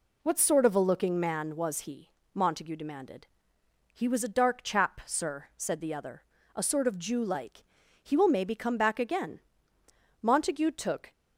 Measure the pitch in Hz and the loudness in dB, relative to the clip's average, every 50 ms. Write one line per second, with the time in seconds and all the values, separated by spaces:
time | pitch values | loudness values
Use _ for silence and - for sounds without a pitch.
0 | _ _ _ _ _ 311 339 - - - 311 277 247 233 185 196 190 185 180 180 | _ _ _ _ _ -2 0 2 2 4 6 6 6 6 4 4 4 4 2 2
1 | - 180 175 175 175 170 160 156 156 156 151 156 165 160 147 - - 156 139 131 | 0 -2 0 0 -2 -2 -2 -4 -4 -6 -6 -4 -4 -4 -4 -6 -10 -10 -14 -16
2 | 156 _ _ _ _ _ _ 196 190 175 160 - 160 160 160 151 151 151 147 139 | -18 _ _ _ _ _ _ 0 0 0 0 -4 -10 -10 -10 -10 -10 -12 -12 -12
3 | 131 - - - - _ _ _ _ _ _ _ _ _ _ _ _ _ _ - | -14 -16 -18 -20 -20 _ _ _ _ _ _ _ _ _ _ _ _ _ _ -4
4 | 233 247 247 233 226 233 190 247 247 247 247 - _ - - 208 185 - _ - | -2 -2 0 -2 -4 -2 2 2 2 2 2 -2 _ -2 2 2 2 2 _ -12
5 | - - - - 175 156 143 139 - _ _ - - - 170 156 165 156 151 147 | -10 -8 -6 -4 -4 -4 -6 -8 -14 _ _ -10 -6 -6 -4 -4 -4 -8 -8 -8
6 | 131 131 120 - _ _ _ _ _ _ _ - 208 - - 285 269 247 196 180 | -10 -12 -16 -16 _ _ _ _ _ _ _ -4 -2 0 0 2 2 0 -2 -2
7 | 165 196 240 240 233 196 180 139 120 104 _ - _ _ _ _ _ _ _ _ | -4 -2 -2 -2 0 -2 -2 -4 -6 -12 _ -20 _ _ _ _ _ _ _ _
8 | _ - 277 294 403 392 277 190 190 185 226 - - 240 240 220 220 220 214 - | _ 0 4 4 6 6 6 2 2 -2 -4 -2 -2 -2 0 2 2 2 2 0
9 | 240 220 330 381 277 160 - - _ _ _ _ _ _ _ _ _ _ _ _ | -4 -2 -2 -4 -4 -6 -10 -16 _ _ _ _ _ _ _ _ _ _ _ _
10 | _ _ _ _ - 220 247 302 302 - 285 285 311 320 269 - - 185 147 - | _ _ _ _ 2 4 4 4 4 0 -2 0 0 0 0 -2 -4 -4 -4 -4
11 | - - _ _ _ _ _ | -6 -20 _ _ _ _ _